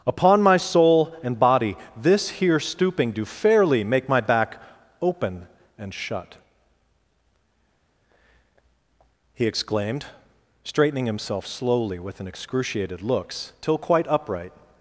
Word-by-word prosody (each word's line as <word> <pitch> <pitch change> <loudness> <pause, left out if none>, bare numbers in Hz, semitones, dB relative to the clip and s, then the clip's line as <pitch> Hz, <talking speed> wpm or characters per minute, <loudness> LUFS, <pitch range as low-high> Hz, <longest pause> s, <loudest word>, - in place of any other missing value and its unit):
"Upon 185 +10 +5
my 190 -2 +7
soul 165 -3 +4
and 125 -1 -4
body, 125 -4 +3 0.2
this 190 - +3
here 170 -4 +1
stooping 160 -3 -1
do 110 0 -5
fairly 195 - +3
make 130 +5 -1
my 130 -2 +4
back 110 0 0 0.4
open 105 - -3 0.3
and 100 -3 -12
shut!" - - -8 3.0
he 120 - -1
exclaimed, 110 +5 -3 0.6
straightening 145 -4 0
himself 105 -3 -5
slowly 120 -7 -2
with 95 +2 -12
an 95 - -9
excruciated 95 -1 -6
looks - - -4
till 155 0 -1
quite 170 -1 +1
upright. 150 - -3
130 Hz, 115 wpm, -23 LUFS, 105-165 Hz, 3.0 s, my